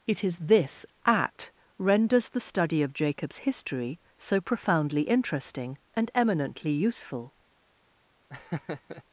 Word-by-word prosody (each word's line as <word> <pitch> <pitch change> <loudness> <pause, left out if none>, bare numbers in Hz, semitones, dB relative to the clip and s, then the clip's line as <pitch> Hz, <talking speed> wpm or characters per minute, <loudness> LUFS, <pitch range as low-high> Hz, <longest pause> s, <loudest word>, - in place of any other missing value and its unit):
It 215 -1 0
is 180 -3 -1
this 165 -2 +3 0.2
at - - +2 0.3
renders 220 +5 +4
the 250 - -3
study 165 -9 +1
of 140 -2 -3
Jacob's 145 -1 -2
history 140 - -2 0.2
so 195 -1 +1
profoundly 155 -11 +1
interesting 145 - -1 0.2
and 225 +1 0
eminently 170 - +1
useful. 145 - -2
170 Hz, 105 wpm, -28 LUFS, 145-225 Hz, 0.3 s, renders